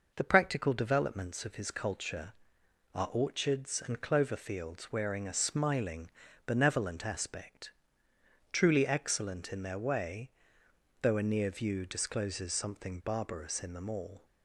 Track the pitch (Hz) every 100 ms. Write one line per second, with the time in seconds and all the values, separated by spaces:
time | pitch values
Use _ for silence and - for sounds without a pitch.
0 | _ - - 190 185 - 143 117 117 139
1 | 143 98 90 - - - 101 - 107 92
2 | - 85 87 - - _ _ _ _ -
3 | 95 117 139 - 147 135 131 - - 120
4 | - 151 135 107 - 95 82 85 - 113
5 | 104 101 98 87 - 147 147 139 95 82
6 | 82 - - - - 117 143 131 95 85
7 | 110 92 - 87 - _ - _ _ _
8 | _ _ _ _ _ - 180 151 135 139
9 | - - 101 90 82 98 95 95 120 131
10 | 85 98 127 _ _ _ _ _ _ _
11 | 120 107 104 107 101 - 110 95 92 -
12 | - 113 104 - 90 - 104 101 98 90
13 | 110 110 104 85 80 - 90 87 98 107
14 | 90 95 _ _